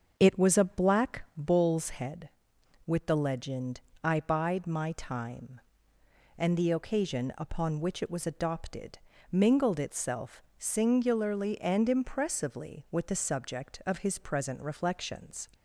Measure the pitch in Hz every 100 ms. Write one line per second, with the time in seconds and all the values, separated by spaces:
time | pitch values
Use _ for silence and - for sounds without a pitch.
0 | _ _ 190 - 185 190 185 - 185 202
1 | 262 - - - 147 175 170 160 - -
2 | 131 170 156 _ _ _ _ _ - 165
3 | - 156 143 131 139 131 127 123 _ -
4 | 160 156 - 156 165 185 180 160 156 165
5 | - 123 117 127 127 127 _ _ _ _
6 | _ _ _ - 170 175 170 165 - 214
7 | 190 127 131 - - - 165 151 170 -
8 | - 175 165 - 165 165 - - - -
9 | - - - 180 214 269 269 147 143 -
10 | - 123 - - _ _ - - 226 247
11 | 240 226 208 202 202 214 - 240 226 254
12 | 254 - 302 - 143 120 151 156 - 165
13 | - 190 - 139 127 127 139 - - 190
14 | 196 - - 147 135 127 143 151 175 185
15 | - - - - - _